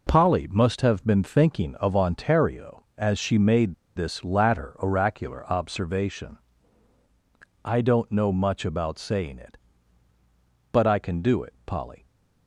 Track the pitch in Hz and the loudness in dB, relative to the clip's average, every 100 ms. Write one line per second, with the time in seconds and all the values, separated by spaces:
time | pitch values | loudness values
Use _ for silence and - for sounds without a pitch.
0 | - 156 175 113 78 92 120 - 127 101 | 4 4 4 2 0 2 2 4 0 2
1 | 110 101 92 - 156 - - - 101 98 | 2 2 2 2 2 2 -6 -2 0 2
2 | 90 87 - 160 135 107 - - _ - | 0 -2 0 0 0 -4 -16 -20 _ -4
3 | 107 101 - 110 104 117 110 80 _ - | -2 -2 0 2 4 4 2 -4 _ -8
4 | 82 - 87 98 110 113 67 - 95 95 | -8 -6 -4 0 2 0 -6 -6 -2 0
5 | 90 - - 65 - 90 80 - 87 95 | 0 -4 -12 -12 -4 -4 -4 -8 -4 -2
6 | 98 - - - _ _ _ _ _ _ | -4 -6 -14 -16 _ _ _ _ _ _
7 | _ _ _ _ _ _ - 120 120 120 | _ _ _ _ _ _ -2 0 4 2
8 | 113 104 104 92 98 92 95 82 80 80 | 2 0 2 2 0 -2 -4 -4 -4 -6
9 | - 104 80 64 - - _ _ _ _ | -4 -4 -4 -10 -20 -20 _ _ _ _
10 | _ _ _ _ _ _ _ 120 110 104 | _ _ _ _ _ _ _ 2 4 2
11 | - 85 117 107 62 _ - 87 123 - | -2 -2 0 0 -4 _ -8 -8 -8 -16
12 | _ _ _ _ | _ _ _ _